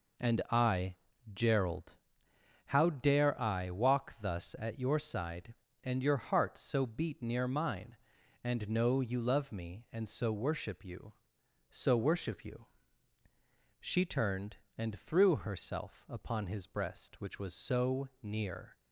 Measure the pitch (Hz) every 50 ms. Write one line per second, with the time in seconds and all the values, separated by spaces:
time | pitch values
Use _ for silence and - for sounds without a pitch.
0 | _ _ _ _ 123 120 117 - - - 120 117 120 113 98 90 92 95 92 _
1 | _ _ _ _ _ 110 101 - 117 113 110 104 95 87 85 85 - - - _
2 | _ _ _ _ _ _ _ _ _ _ _ _ _ - - 139 160 175 151 131
3 | - 143 139 143 147 147 139 - 123 110 98 92 92 92 90 95 117 131 139 135
4 | - - - - 107 95 87 87 - - - - 110 113 - - 127 127 147 151
5 | - - - 104 85 85 85 90 - - - _ _ _ _ _ - 131 127 131
6 | 127 143 143 127 - - 202 175 113 95 - - - - - 139 135 117 110 127
7 | 165 165 - _ 120 117 120 123 127 127 131 147 165 151 107 90 98 - - _
8 | _ _ _ _ _ _ _ _ - 123 123 117 107 101 110 113 117 120 131 135
9 | 131 110 123 123 117 120 131 147 139 - 107 95 85 85 90 107 120 _ - 113
10 | 113 - - - 123 113 110 101 113 147 156 - - 110 92 _ - 92 87 -
11 | - 107 - _ _ _ _ _ _ _ _ _ _ _ - - - 143 123 117
12 | 110 143 170 175 - - 101 - - - - - 113 _ _ _ _ _ _ _
13 | _ _ _ _ _ _ _ _ _ _ _ _ _ _ _ _ - - - 180
14 | 185 - - 143 117 101 95 95 98 107 - - _ _ _ - 113 113 107 -
15 | - - 151 175 202 196 160 101 - 104 98 - - - 101 85 87 90 - -
16 | - - 131 113 - - 120 110 104 87 104 104 90 - _ 104 98 90 - -
17 | - - - - 101 95 - - 101 90 - - - - 127 123 127 127 131 135
18 | 139 131 _ _ - 104 107 110 107 95 90 95 95 - - _ _ _